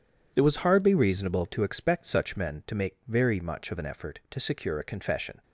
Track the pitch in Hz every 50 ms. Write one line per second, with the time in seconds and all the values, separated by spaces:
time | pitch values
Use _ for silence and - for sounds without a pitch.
0 | _ _ _ _ _ _ _ - 139 151 143 - - 175 185 202 190 202 202 165
1 | 120 98 92 98 98 92 87 92 87 - - - 104 98 - - _ 165 175 -
2 | - - - 95 - - - 104 92 76 76 76 - - 110 104 98 92 _ _
3 | _ - 110 120 127 123 107 92 85 85 78 - - - - 82 78 71 65 -
4 | - 76 71 - _ _ - 135 - - 143 - - 95 78 73 - - 113 95
5 | - - 78 - - - - - _ _